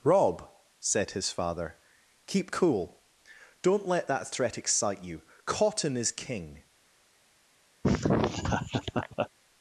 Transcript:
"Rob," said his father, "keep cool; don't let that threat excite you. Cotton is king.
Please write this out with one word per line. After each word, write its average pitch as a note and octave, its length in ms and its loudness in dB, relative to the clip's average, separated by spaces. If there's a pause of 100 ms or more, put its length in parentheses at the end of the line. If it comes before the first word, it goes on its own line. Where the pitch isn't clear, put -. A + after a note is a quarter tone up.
"Rob," C#3 480 4 (280)
said - 320 0
his G2 180 -4
father, E2+ 480 -4 (480)
"keep - 280 -2
cool; A2+ 520 0 (600)
don't G3 220 4
let F3+ 240 0
that A#2+ 200 -2
threat A#2+ 300 -2
excite G2+ 440 0
you. E2+ 200 -10 (240)
Cotton G3+ 500 0
is A#2 160 0
king. D#2+ 520 -10 (3000)